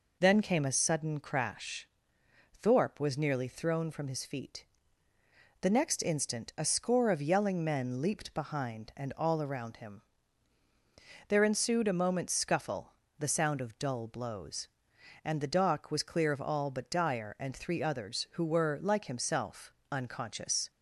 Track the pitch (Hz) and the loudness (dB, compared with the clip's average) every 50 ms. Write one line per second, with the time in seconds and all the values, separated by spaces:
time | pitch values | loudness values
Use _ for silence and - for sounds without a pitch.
0 | _ _ _ _ 180 185 196 214 202 - 180 160 143 135 131 - - - 160 156 | _ _ _ _ 6 8 8 6 4 4 2 2 2 2 2 2 2 2 2 2
1 | 156 156 151 143 - - - 135 123 107 87 - - - - - - _ _ _ | 0 -2 -4 -4 -6 -2 -2 0 0 -2 -4 -8 -10 -10 -10 -10 -12 _ _ _
2 | _ _ _ _ _ _ _ - _ _ _ _ - 202 254 233 139 117 _ - | _ _ _ _ _ _ _ -20 _ _ _ _ 4 6 6 6 6 2 _ -2
3 | 143 147 127 143 151 147 135 123 131 127 - - - 165 165 165 165 160 151 - | -2 -2 0 2 2 2 2 0 -2 -4 -6 -4 -2 0 0 0 -2 -4 -4 -6
4 | 143 135 131 - - - - 135 - - - - - _ _ _ _ _ _ _ | -6 -6 -6 -6 -8 -6 -8 -8 -8 -8 -14 -16 -18 _ _ _ _ _ _ _
5 | _ _ _ _ _ _ _ - - _ _ _ - 185 208 254 320 - - - | _ _ _ _ _ _ _ -20 -20 _ _ _ 2 4 4 4 4 2 -2 -2
6 | - - 160 143 - - - 113 110 - _ - 156 - - - - - 240 247 | 0 0 0 0 -2 -4 -4 -8 -8 -10 _ -4 -2 0 0 -2 0 2 4 4
7 | 247 220 185 143 143 143 185 202 208 202 185 175 160 156 151 135 127 123 123 127 | 4 4 2 2 2 2 4 4 4 2 0 0 0 0 0 0 0 -2 -2 -2
8 | 143 196 214 - - - _ 156 143 - 156 147 131 120 113 110 107 - - - | -2 -2 -2 -4 -8 -6 _ -6 -6 -4 -4 -4 -4 -4 -6 -10 -12 -14 -10 -8
9 | 143 135 - - 156 165 165 156 151 135 139 127 117 113 110 - 123 107 101 - | -8 -8 -4 -2 0 0 2 0 0 -4 -4 -6 -6 -10 -10 -12 -14 -14 -14 -16
10 | _ _ _ _ _ _ _ _ _ _ _ _ _ _ _ _ _ _ _ - | _ _ _ _ _ _ _ _ _ _ _ _ _ _ _ _ _ _ _ -20
11 | - - - - - _ 208 208 208 214 214 - - - 233 233 226 208 180 175 | -20 -20 -20 -20 -4 _ 4 6 6 6 4 2 2 2 2 2 4 2 2 2
12 | 180 185 185 180 151 - - - - - 175 147 - - 101 92 - - _ _ | 2 2 0 0 -2 -2 -2 -2 0 0 0 0 0 -4 -6 -6 -6 -12 _ _
13 | _ _ _ _ 147 135 - - 160 151 147 131 127 117 110 _ - 139 131 120 | _ _ _ _ -4 -2 0 2 2 0 0 -2 -4 -8 -6 _ -4 -2 -2 -4
14 | 113 113 - 113 123 120 110 98 78 - - - - _ _ _ _ _ _ _ | -6 -8 -8 -6 -6 -6 -6 -8 -10 -10 -10 -10 -10 _ _ _ _ _ _ _
15 | - - - - _ 156 160 151 143 139 - 180 190 180 151 147 - - 151 147 | -20 -20 -20 -8 _ -2 -2 -2 -2 0 2 2 4 4 2 0 -2 -4 -4 -4
16 | - - - 170 160 151 147 147 - - 151 147 143 143 131 131 120 _ - 175 | -4 -2 0 2 2 2 2 0 -2 -2 -2 0 -2 -2 -4 -6 -8 _ 0 0
17 | 170 156 131 117 107 104 - - 131 135 123 - - - 175 131 123 156 143 131 | 2 2 0 -2 -4 -8 -8 -8 -8 -8 -8 -8 -4 -4 -2 0 0 -2 -2 -4
18 | 104 104 120 - - _ - - 170 156 160 165 160 151 147 143 - 196 214 208 | -6 -8 -6 -8 -8 _ -4 -4 -2 2 2 2 2 2 -2 -2 0 0 0 0
19 | - - 131 123 - - 165 139 110 90 - - - - _ _ _ _ 143 135 | 0 -6 -6 -6 -2 -2 0 0 -2 -4 -8 -16 -20 -20 _ _ _ _ -6 -4
20 | 127 120 - - 123 107 - - - - - - - - _ _ | -4 -6 -6 -8 -8 -8 -8 -10 -6 -4 -4 -4 -4 -6 _ _